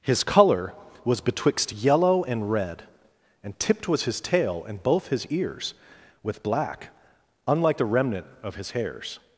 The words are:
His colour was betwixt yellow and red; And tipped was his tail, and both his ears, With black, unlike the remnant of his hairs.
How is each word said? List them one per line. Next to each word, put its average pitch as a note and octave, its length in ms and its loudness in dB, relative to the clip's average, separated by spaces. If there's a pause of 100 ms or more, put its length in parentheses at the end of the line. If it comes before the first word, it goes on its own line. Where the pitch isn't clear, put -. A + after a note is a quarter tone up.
His - 220 0
colour A#2 500 4 (320)
was A#2+ 160 2
betwixt - 520 0
yellow D#3+ 520 2
and A2 260 -4
red; F#2+ 360 -2 (580)
And G2+ 160 -12
tipped - 300 0
was D#3 160 0
his - 160 -4
tail, G#2 440 0
and G2+ 180 -10
both E3 260 2
his - 180 -2
ears, D3+ 480 -6 (480)
With G#2+ 180 -6
black, G#2+ 500 -4 (580)
unlike D#3 320 2
the B2 80 2
remnant A2 400 0 (160)
of G2 140 -8
his G2+ 160 -12
hairs. G2+ 500 -8 (180)